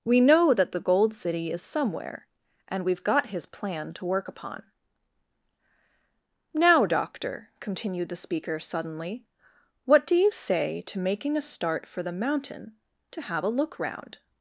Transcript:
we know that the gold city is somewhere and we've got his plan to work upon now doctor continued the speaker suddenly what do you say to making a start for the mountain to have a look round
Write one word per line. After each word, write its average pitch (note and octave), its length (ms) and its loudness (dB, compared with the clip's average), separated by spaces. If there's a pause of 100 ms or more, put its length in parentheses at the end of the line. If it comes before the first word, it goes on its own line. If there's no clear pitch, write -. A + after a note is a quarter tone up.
we A#3+ 160 4
know D4+ 340 6
that F#3+ 180 2
the F3+ 80 -4
gold G3 340 4
city E3 380 -2
is E3+ 100 -4
somewhere - 640 -4 (400)
and F#3+ 160 -4
we've F3+ 200 -2
got B3+ 240 2
his F#3+ 180 -6
plan E3 480 -8
to - 120 -10
work F#3+ 240 -2
upon - 360 -12 (1900)
now D#4+ 320 6
doctor - 640 -2 (100)
continued F#3 500 -4
the F3 60 -6
speaker D#3+ 440 -4
suddenly E3 680 -6 (600)
what C4+ 220 4
do F4 80 2
you F#4+ 160 4
say E3 560 -2
to - 120 -6
making G#3 380 -2
a D4 40 -2
start - 440 -2
for - 180 -10
the F3 100 -6
mountain A#3 600 -6 (380)
to E4 100 -10
have E3+ 240 -4
a F#3+ 60 0
look C4+ 300 -2
round - 400 -8 (220)